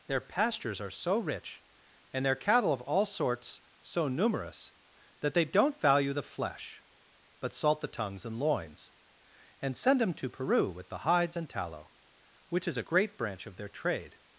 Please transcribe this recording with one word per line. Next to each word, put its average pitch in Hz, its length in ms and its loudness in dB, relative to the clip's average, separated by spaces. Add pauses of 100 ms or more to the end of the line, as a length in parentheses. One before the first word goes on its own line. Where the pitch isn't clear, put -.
Their 139 140 0
Pastures 175 600 -2
are 101 80 -6
so 185 300 0
rich, 147 440 -6 (480)
and 135 140 -2
their 135 100 4
Cattle 208 380 4
of 120 80 -2
all 170 240 2
sorts - 560 -2 (200)
so 160 260 -2
numerous, 131 680 -2 (480)
that 143 120 0
they 170 120 4
don't 240 340 4
value 139 340 4
the 139 100 -4
Flesh, - 600 -8 (580)
but 127 120 -4
salt 151 280 2
the 139 60 -4
Tongues 98 380 -4
and 113 140 -4
Loins, 104 520 -2 (680)
and 135 140 -2
send 262 260 4
'them 196 140 2
to 127 140 -4
Peru 147 420 0
with 87 180 -12
the 92 100 -8
Hides 175 380 2
and 165 140 -6
Tallow, 82 420 -6 (560)
which 175 200 0
is 131 100 -2
a 110 40 0
great 185 380 0
Branch 104 300 -4
of 95 100 -12
their 104 120 -8
Trade. 104 500 -4 (200)